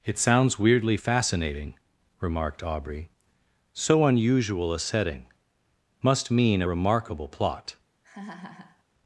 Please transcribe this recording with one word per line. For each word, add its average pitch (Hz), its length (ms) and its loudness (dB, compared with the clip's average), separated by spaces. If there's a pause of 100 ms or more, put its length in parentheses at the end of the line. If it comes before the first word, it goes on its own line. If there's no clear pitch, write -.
"It 107 140 -4
sounds 123 400 4
weirdly 113 400 2
fascinating," 80 760 -4 (460)
remarked 82 420 -6
Aubrey. 76 480 -8 (640)
"So 156 320 4
unusual 113 680 2
a 82 60 -2
setting, 80 480 -4 (760)
must 131 300 0
mean 117 320 4
a 87 60 0
remarkable 90 640 -2
plot." - 460 -4 (1300)